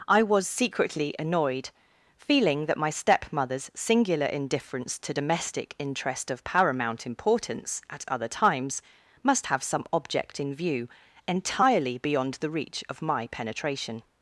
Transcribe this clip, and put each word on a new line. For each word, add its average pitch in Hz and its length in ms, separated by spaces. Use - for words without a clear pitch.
I 208 160
was 202 240
secretly - 720
annoyed, 151 500
feeling 170 500
that 160 100
my 156 120
stepmother's 139 840
singular 185 500
indifference 135 760
to - 140
domestic 147 680
interest 139 520
of 127 120
paramount 127 640
importance, 127 840
at - 180
other 117 200
times, 139 540
must 262 240
have 135 180
some - 300
object - 460
in 143 140
view, 135 340
entirely 180 680
beyond 135 380
the 151 140
reach - 400
of 135 120
my 139 260
penetration. 117 760